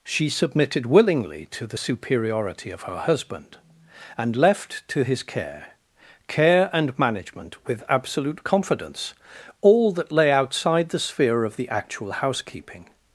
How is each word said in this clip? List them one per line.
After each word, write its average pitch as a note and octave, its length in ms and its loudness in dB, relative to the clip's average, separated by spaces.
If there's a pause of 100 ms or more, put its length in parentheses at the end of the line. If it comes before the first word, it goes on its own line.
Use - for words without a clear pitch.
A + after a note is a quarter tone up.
She - 260 -2
submitted D3 580 0
willingly B2 600 4
to - 200 -10
the A2 100 -8
superiority A2 960 -2
of F2+ 120 -14
her F2+ 140 -8
husband, - 600 -4 (580)
and A#2 200 -2
left - 520 2
to C#3 160 -2
his B2+ 200 -2
care D2+ 500 -10 (540)
care F3 440 4
and D3+ 260 -2
management - 720 -4
with A2+ 200 -6
absolute C#3 560 -2
confidence - 680 -2 (480)
all G#3+ 320 6
that E3+ 180 -6
lay D3+ 180 6
outside E3 600 2
the D#3+ 100 -4
sphere A#2 440 0
of G#2+ 140 -4
the - 140 -6
actual G#2 420 -6
housekeeping. - 800 -6 (240)